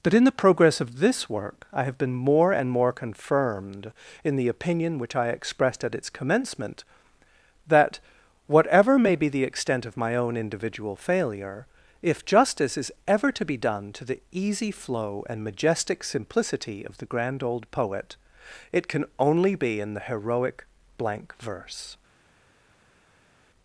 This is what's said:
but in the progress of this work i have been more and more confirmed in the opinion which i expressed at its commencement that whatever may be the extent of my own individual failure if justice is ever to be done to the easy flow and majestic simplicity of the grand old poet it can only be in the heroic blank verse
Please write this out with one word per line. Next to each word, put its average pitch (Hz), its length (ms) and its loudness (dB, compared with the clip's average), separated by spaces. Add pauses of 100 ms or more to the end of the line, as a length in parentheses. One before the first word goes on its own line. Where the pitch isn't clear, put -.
but 175 100 4
in 226 100 8
the 262 80 8
progress 175 500 6
of 120 180 -8
this 226 300 0
work 104 420 -8
i 135 120 -2
have 131 140 -6
been 127 160 -2
more 143 380 4
and 131 200 0
more 123 200 2
confirmed 107 1000 -4 (320)
in 143 140 0
the 127 100 0
opinion 165 520 -2
which 120 160 -8
i 120 140 0
expressed - 540 -2
at 120 120 -4
its - 140 -10
commencement 147 760 -4 (840)
that 151 320 4 (480)
whatever 185 500 6
may 202 200 4
be 151 100 0
the 139 160 0
extent 127 420 -2
of 113 120 -10
my 117 180 0
own 120 220 0
individual 107 580 -6
failure 107 720 -4 (340)
if 170 240 -2
justice 190 520 4
is - 160 -8 (160)
ever 214 240 2
to - 120 -6
be 147 120 -4
done 104 340 -4
to 120 140 -16
the 127 160 -6 (100)
easy 208 400 -4
flow 110 580 -6
and 110 140 -8
majestic 147 600 0
simplicity 110 800 -4
of - 140 -16
the 117 80 -14
grand 127 360 -4
old 120 300 -4
poet 101 420 -4 (560)
it 185 160 0
can - 180 -2 (140)
only 170 380 4
be 113 240 -2
in 104 140 -6
the 101 60 -6
heroic 120 640 -4 (340)
blank 107 440 -6
verse - 560 -12 (1700)